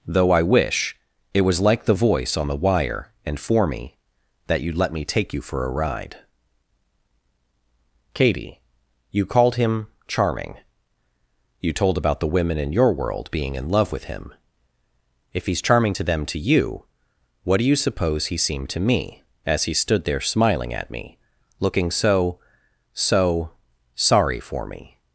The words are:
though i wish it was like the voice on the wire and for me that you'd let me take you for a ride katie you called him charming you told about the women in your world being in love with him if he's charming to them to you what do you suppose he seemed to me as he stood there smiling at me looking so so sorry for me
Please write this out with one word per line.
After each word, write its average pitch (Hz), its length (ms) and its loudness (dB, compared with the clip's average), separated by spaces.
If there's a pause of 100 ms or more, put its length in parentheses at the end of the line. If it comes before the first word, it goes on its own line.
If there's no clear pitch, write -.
though 90 260 4
i 85 100 6
wish 90 560 2 (360)
it 98 80 4
was 90 180 4
like 104 260 2
the 110 80 4
voice 90 440 2
on 73 120 -2
the 71 80 -2
wire 73 540 0 (160)
and 73 120 -4
for 110 280 2
me 62 300 -6 (520)
that 80 140 0
you'd 80 160 -4
let 87 140 2
me 78 120 -4
take - 300 -4
you 69 80 -4
for 65 240 -4
a 65 40 -2
ride 65 460 -4 (2000)
katie 82 460 0 (520)
you 101 140 0
called 120 300 4
him 113 320 -2 (200)
charming 78 480 -2 (1040)
you 82 140 -2
told 95 240 2
about 76 220 0
the 78 140 -2
women 85 240 0
in 71 140 -4
your 113 220 4
world 57 360 -6
being 69 260 -4
in 65 140 -6
love 101 200 2
with - 140 -6
him - 280 -12 (1000)
if 90 120 -6
he's 90 160 -2
charming 117 320 4
to 92 120 -4
them 80 220 -2
to - 120 -8
you 76 460 0 (600)
what 92 140 2
do 113 60 0
you 139 120 4
suppose 80 500 -2
he 85 100 -6
seemed 69 340 -4
to 82 100 -4
me 92 440 -2 (220)
as 78 180 0
he 82 100 -4
stood 98 300 0
there 71 160 -2
smiling 78 520 0
at 50 180 -8
me 57 280 -12 (420)
looking 92 300 0
so 92 480 0 (560)
so 87 560 0 (440)
sorry 76 460 2
for 58 260 -8
me - 320 -16 (160)